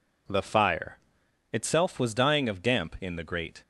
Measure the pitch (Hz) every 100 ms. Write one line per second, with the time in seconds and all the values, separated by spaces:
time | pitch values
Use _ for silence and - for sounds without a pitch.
0 | _ _ - 98 - 110 101 80 - -
1 | _ _ _ _ _ 113 - 156 180 -
2 | 123 107 135 147 123 92 117 123 82 -
3 | 92 85 80 87 82 -